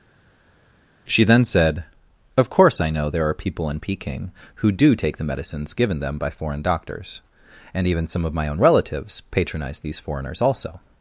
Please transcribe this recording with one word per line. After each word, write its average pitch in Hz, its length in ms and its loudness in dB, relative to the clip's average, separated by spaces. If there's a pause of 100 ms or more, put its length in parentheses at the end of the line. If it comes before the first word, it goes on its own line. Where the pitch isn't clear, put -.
(1080)
She - 140 4
then 117 220 6
said: 82 400 2 (520)
"Of 127 120 2
course - 320 4
I 82 80 0
know 76 200 0
there 78 200 0
are 76 40 0
people 82 360 -4
in 76 100 -4
Peking 90 540 -6 (220)
who 107 180 2
do 131 200 6
take 78 220 0
the - 80 -6
medicines 73 500 -6
given 107 280 0
them 71 160 -4
by 71 120 -4
foreign 73 320 -6
doctors - 600 -4 (520)
and 92 140 0
even 82 200 0
some 85 180 -2
of 78 80 -4
my 76 160 -2
own 76 100 -4
relatives 120 600 0 (100)
patronize 80 480 -4
these 76 220 -8
foreigners 71 400 -6
also. 123 400 -2 (200)